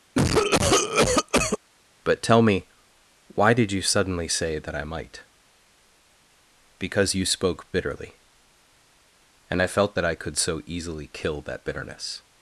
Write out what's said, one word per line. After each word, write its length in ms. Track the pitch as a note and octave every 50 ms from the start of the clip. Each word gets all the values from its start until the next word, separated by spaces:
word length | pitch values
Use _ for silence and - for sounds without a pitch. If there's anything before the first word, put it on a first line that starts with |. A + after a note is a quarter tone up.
| _ _ _ - - - - - G#4 G4+ - - - C#4 - - G4+ - - - A#4 C5 B4 C#5+ - _ - - - - - - _ _ _ _ _ _ _ _ _
But 180 | E2 E2 -
tell 200 | - - A#2 A#2
me, 240 | A2+ A2 G2 F#2 - _ _ _ _ _ _ _ _ _ _ _ _ _
why 260 | - - G2+ A2 A#2+
did 180 | A#2+ A#2 G2
you 100 | G2+ F#2+
suddenly 460 | - - - G#2+ F#2+ - F#2 E2+ E2 D#2+
say 300 | - - F2 E2 D#2 D#2
that 180 | - D#2+ D2+
I 80 | D2 C#2+
might?'' 380 | D2+ D#2+ D#2 - - - - - _ _ _ _ _ _ _ _ _ _ _ _ _ _ _ _ _ _ _ _ _ _ _ _ _ _ _ _ _ _ _
Because 360 | - - - G#2+ G2 F#2 -
you 120 | F#2+ F#2
spoke 460 | - - - - F2+ E2 - - _
bitterly, 420 | - F2+ - D2 - - - - - _ _ _ _ _ _ _ _ _ _ _ _ _ _ _ _ _ _ _ _ _ _ _ _ _ _ _
and 120 | F2 F2+
I 60 | F2+
felt 300 | F2+ - G#2 G2+ G#2 -
that 100 | F#2 F2
I 80 | E2+ E2
could 240 | - - E2 D2
so 240 | - - - E2 D#2 -
easily 400 | - F2 F2+ E2 F2 D#2+ D2+ D2
kill 340 | - - - - F2 D2+ D2
that 220 | C#2+ - A#1+ - _
bitterness. 580 | D2+ D2 C#2+ B1+ C2+ C#2+ - - - - - _ _ _ _